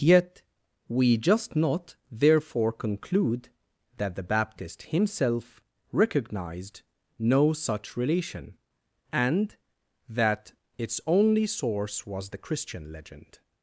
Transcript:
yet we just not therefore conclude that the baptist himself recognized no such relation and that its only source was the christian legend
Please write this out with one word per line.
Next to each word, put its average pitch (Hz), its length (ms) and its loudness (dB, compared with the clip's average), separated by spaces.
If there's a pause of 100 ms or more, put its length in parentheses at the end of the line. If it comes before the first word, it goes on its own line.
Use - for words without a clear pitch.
yet 180 400 4 (460)
we 120 300 4
just 190 380 0
not 156 400 0 (160)
therefore 123 600 2
conclude 123 800 -2 (480)
that 98 180 -4
the 92 80 -8
baptist 98 600 -4
himself 139 800 -2 (300)
recognized 98 920 -2 (360)
no 135 340 4
such 113 440 -6
relation 127 600 -4 (540)
and 156 460 0 (520)
that 110 440 0 (240)
its - 280 -6
only 214 420 2
source 104 600 -4
was 98 220 -8
the - 100 -12
christian 80 540 -8
legend 76 480 -18 (220)